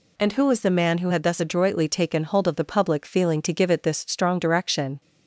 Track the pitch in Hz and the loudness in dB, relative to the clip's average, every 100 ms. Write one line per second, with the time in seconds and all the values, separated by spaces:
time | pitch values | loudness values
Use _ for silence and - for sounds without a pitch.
0 | _ - 208 233 277 247 190 180 170 170 | _ -4 -2 2 2 2 2 2 2 0
1 | 180 175 170 175 165 175 190 202 156 - | 0 0 0 -2 -2 0 0 0 -2 0
2 | 170 160 156 202 185 151 151 208 185 151 | 0 0 0 0 0 -2 -2 0 0 0
3 | - 185 175 156 165 165 185 165 160 151 | 0 0 2 0 -2 0 2 2 0 -4
4 | - - 180 180 160 170 - - 135 139 | -8 -2 0 0 0 0 0 -4 -4 -6
5 | _ _ | _ _